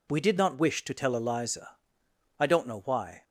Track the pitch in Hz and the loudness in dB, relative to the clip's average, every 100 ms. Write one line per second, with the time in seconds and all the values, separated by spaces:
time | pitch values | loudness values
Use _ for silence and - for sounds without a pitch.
0 | _ 151 190 190 190 131 156 - - 123 | _ 2 2 4 0 4 0 0 -8 -2
1 | 135 120 117 120 120 - - _ _ _ | 0 0 -2 -2 -4 -8 -12 _ _ _
2 | _ _ _ _ 143 170 123 107 135 127 | _ _ _ _ 2 2 0 -8 -2 -4
3 | 90 87 _ | -4 -14 _